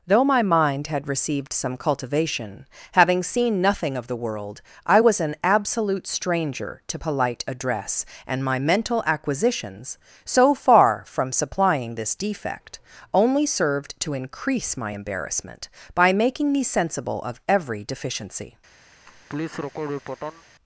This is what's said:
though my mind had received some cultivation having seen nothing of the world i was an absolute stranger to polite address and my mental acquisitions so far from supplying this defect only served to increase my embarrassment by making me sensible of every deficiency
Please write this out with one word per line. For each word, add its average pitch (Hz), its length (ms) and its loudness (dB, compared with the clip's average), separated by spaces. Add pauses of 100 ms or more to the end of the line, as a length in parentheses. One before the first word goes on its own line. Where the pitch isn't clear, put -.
though 214 160 6
my 269 180 4
mind 156 460 2
had 147 200 -4
received 139 460 -4
some 127 240 -4
cultivation 131 880 -2 (280)
having 180 280 6
seen 226 400 0
nothing 180 340 2
of 123 120 -6
the 127 80 -2
world 107 480 -6 (200)
i 190 160 6
was 226 220 6
an 151 240 -2
absolute 202 640 0
stranger 160 800 -4
to - 100 -8
polite 135 520 -2
address 127 580 -4 (220)
and 131 180 -2
my 131 140 -2
mental 208 480 0
acquisitions 143 920 -4 (260)
so 262 300 4
far 131 540 6
from 131 260 -2
supplying 143 640 0
this 110 180 -6
defect - 680 -8 (320)
only 262 360 4
served 143 540 -2
to 151 120 -4
increase 139 640 -4
my 110 140 -6
embarrassment 101 800 -8 (260)
by 180 180 6
making 262 380 0
me 277 140 0
sensible 127 580 -2
of 120 240 -10
every 135 380 0
deficiency - 720 -8 (2000)